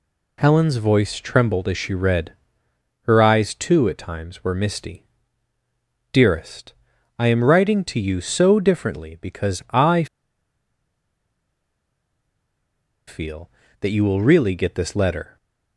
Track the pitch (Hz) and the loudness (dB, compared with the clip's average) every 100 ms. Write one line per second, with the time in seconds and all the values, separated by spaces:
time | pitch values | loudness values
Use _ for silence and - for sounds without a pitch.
0 | _ _ _ - 143 156 160 127 107 104 | _ _ _ 0 2 4 2 0 2 2
1 | 104 - - - 120 110 101 87 - 92 | 0 -6 -2 0 0 -2 -4 -6 -6 -2
2 | 95 90 80 _ _ _ _ _ _ _ | 0 0 -4 _ _ _ _ _ _ _
3 | - 113 110 110 104 - - 175 110 - | 2 4 6 4 0 -6 0 2 2 -2
4 | - 82 82 - 92 92 104 - 85 85 | -10 -12 -12 -8 -6 -2 -4 -6 -14 -16
5 | _ _ _ _ _ _ _ _ _ _ | _ _ _ _ _ _ _ _ _ _
6 | _ 135 117 82 - - - _ _ _ | _ 2 4 2 -8 -20 -20 _ _ _
7 | _ - 120 117 120 175 196 208 - 120 | _ -4 0 2 4 2 2 -2 -4 -4
8 | 98 92 - - 185 214 185 175 - 78 | -4 -4 -6 0 2 4 2 -2 -6 -10
9 | 80 82 92 - 101 92 - 120 151 175 | -16 -14 -14 -6 -6 -6 -4 0 2 0
10 | 151 _ _ _ _ _ _ _ _ _ | -4 _ _ _ _ _ _ _ _ _
11 | _ _ _ _ _ _ _ _ _ _ | _ _ _ _ _ _ _ _ _ _
12 | _ _ _ _ _ _ _ _ _ _ | _ _ _ _ _ _ _ _ _ _
13 | _ - 78 78 85 _ _ _ 101 104 | _ -12 -12 -12 -18 _ _ _ -4 0
14 | 104 95 113 170 107 90 90 - 85 101 | 0 0 2 2 2 -2 -4 -4 -4 -2
15 | 95 82 - _ _ _ _ | -2 -4 -12 _ _ _ _